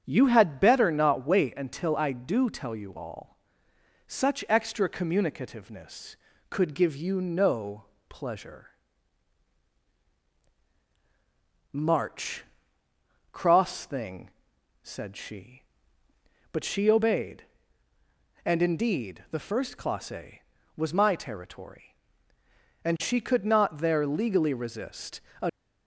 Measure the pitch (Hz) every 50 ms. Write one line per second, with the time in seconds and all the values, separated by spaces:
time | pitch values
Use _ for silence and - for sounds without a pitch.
0 | _ - 131 196 277 254 240 240 208 165 143 135 190 208 262 247 226 180 156 147
1 | 151 151 143 139 123 139 180 202 156 120 - 143 139 127 - - - 165 156 123
2 | 151 143 131 123 123 131 190 247 262 220 - - - 123 113 107 101 95 92 -
3 | 82 82 - - - _ _ _ _ _ _ _ _ _ _ _ _ _ _ _
4 | _ _ - - 254 277 277 - - - 214 226 - - - - 202 170 - -
5 | 180 160 165 202 202 151 - - 131 - - 113 98 - 110 92 82 - - -
6 | - - - _ _ _ _ _ _ _ - - 185 156 143 156 180 165 139 139
7 | 160 185 196 190 185 180 170 175 202 180 131 113 104 101 101 104 - _ _ _
8 | _ _ - - 139 127 110 104 - - - - - - _ _ _ _ _ _
9 | _ _ _ _ _ _ _ _ _ _ _ _ _ _ _ _ _ _ _ _
10 | _ _ _ _ _ _ _ _ _ _ _ _ _ _ _ _ _ _ _ _
11 | _ _ _ _ _ _ _ _ _ _ _ _ _ _ - 143 151 160 165 139
12 | 110 - - - - - - - - _ _ _ _ _ _ _ _ _ _ _
13 | _ _ _ _ _ _ - - - 175 170 180 180 - - - - _ 143 131
14 | 113 92 92 90 92 90 _ _ _ _ _ _ _ _ _ _ _ - - -
15 | 113 98 101 - - - 110 98 95 117 127 127 _ _ _ _ _ _ _ _
16 | _ _ _ _ _ _ _ _ _ _ - 156 - - - 196 202 214 220 220
17 | 202 226 208 147 107 90 - - - _ _ _ _ _ _ _ _ _ _ _
18 | _ _ _ _ _ _ _ _ _ 180 175 165 175 175 170 151 233 240 202 139
19 | 113 95 85 - - _ - 151 - - 202 247 269 - - - - 139 110 95
20 | - - 113 85 82 - - - _ _ _ _ _ _ _ - 156 147 147 190
21 | 208 214 208 202 - - 110 90 87 - - - 92 - - - - _ _ _
22 | _ _ _ _ _ _ _ _ _ _ _ _ _ _ _ _ _ 165 170 -
23 | - - 240 247 - - 254 240 190 208 220 214 208 - 160 143 160 165 160 151
24 | 147 143 143 170 233 233 185 180 156 151 135 120 120 117 - 113 92 - - -
25 | - - - - _ - - - - 175 _ _ _ _ _ _ _